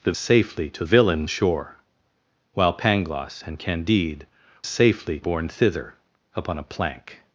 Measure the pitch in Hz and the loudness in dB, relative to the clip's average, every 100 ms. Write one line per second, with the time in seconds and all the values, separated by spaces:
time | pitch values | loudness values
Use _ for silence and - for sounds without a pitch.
0 | - 87 - 120 - - 78 - 82 113 | -2 -4 4 4 4 -4 -8 -6 4 4
1 | 107 80 78 - 95 78 - - _ _ | 6 2 -2 0 0 0 -6 -18 _ _
2 | _ _ _ _ _ - 90 - 113 101 | _ _ _ _ _ 0 0 2 0 2
3 | 82 73 69 - - 78 - 85 85 107 | 0 -6 -8 -12 -12 -8 -6 -4 2 2
4 | 82 73 - _ _ _ - - 120 107 | 2 -6 -16 _ _ _ -10 4 4 4
5 | - 76 87 85 82 - 113 82 - _ | -4 -6 -2 -2 -4 0 0 0 -10 _
6 | _ _ _ - 90 80 76 - 82 58 | _ _ _ -8 -6 -8 -8 -6 -6 -6
7 | - - _ | -20 -20 _